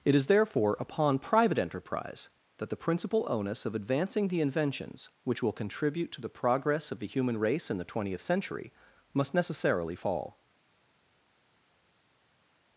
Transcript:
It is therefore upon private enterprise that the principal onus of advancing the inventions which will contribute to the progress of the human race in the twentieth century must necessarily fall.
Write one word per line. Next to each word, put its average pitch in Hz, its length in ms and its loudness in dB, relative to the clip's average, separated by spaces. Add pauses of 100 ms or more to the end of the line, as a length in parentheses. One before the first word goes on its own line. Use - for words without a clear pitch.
It 143 120 4
is 135 120 4
therefore 196 520 4
upon 135 400 2
private 214 400 4
enterprise - 680 -6 (300)
that 107 100 -6
the 107 80 -4
principal 180 520 0
onus 107 360 -2
of 107 100 -2
advancing 143 520 0
the 175 140 0
inventions 143 680 -2 (140)
which 123 200 -2
will 110 100 2
contribute 151 600 -4
to - 100 -12
the 113 80 -8
progress 135 600 0
of 104 80 -6
the 101 80 -6
human 123 300 0
race 107 320 0
in 107 80 0
the 87 60 -4
twentieth 98 380 -4
century - 520 -4 (400)
must 139 200 0
necessarily 117 600 0
fall. - 480 -4 (2250)